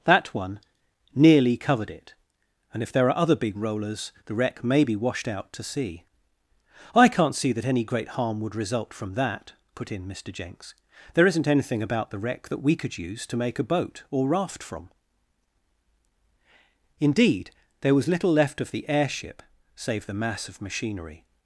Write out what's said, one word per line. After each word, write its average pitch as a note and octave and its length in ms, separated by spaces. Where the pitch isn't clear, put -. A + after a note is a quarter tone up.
That F3 280
one G2 260
nearly C3 440
covered A2 340
it, - 220
and A2 80
if A2+ 100
there B2+ 160
are C3+ 100
other E3 180
big G#2 220
rollers, G#2+ 540
the - 80
wreck A#2+ 300
may C3+ 200
be A2+ 120
washed A#2 320
out G#2 260
to - 100
sea." F#2+ 420
"I B3 120
can't D3+ 280
see C3+ 160
that A2+ 140
any B2+ 180
great A2+ 260
harm A2+ 300
would G#2+ 160
result A2 380
from F#2+ 200
that," G#2+ 400
put - 160
in F#2 160
Mister G2 240
Jenks. - 420
"There F3 140
isn't E3 200
anything C3+ 360
about A2 260
the G#2 80
wreck A#2+ 300
that - 160
we D3+ 120
could - 220
use F2 300
to B2+ 100
make A#2+ 220
a - 40
boat D#3 460
or C3 180
raft F3 360
from." F2 260
Indeed, D3 520
there C#3 140
was C#3 120
little F3 260
left D3+ 260
of - 120
the - 180
airship, - 540
save G#2+ 320
the G2+ 80
mass G#2+ 340
of G2 140
machinery. F2+ 640